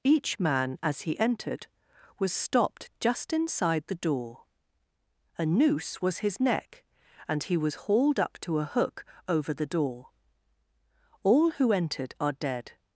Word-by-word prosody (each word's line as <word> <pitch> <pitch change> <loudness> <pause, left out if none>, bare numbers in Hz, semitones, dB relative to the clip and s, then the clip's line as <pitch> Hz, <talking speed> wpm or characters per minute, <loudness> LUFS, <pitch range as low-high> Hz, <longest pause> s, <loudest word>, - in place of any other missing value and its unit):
Each 280 -3 +4
man 130 -6 +1
as 150 -3 -1
he 155 - -3
entered 225 +1 -1 0.5
was 190 -3 0
stopped 245 -4 +1
just 240 +7 0
inside 175 - +1
the 190 -3 -6
door. 125 -8 -3 0.9
A 165 - -1
noose 285 - +2
was 185 -1 0
his 205 -3 -1
neck, - - 0 0.4
and 150 -2 -1
he 175 - 0
was 155 -2 -2
hauled 255 +8 +4
up - - -1
to 165 -3 -1
a 150 -1 -2
hook 245 - -1 0.2
over 155 -4 0
the 155 0 -3
door. 135 -5 -2 1.1
All 290 +12 +6
who 265 -6 +3
entered 155 -9 -1
are 145 -1 +1
dead." 135 -4 -5
170 Hz, 150 wpm, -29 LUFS, 150-240 Hz, 1.1 s, All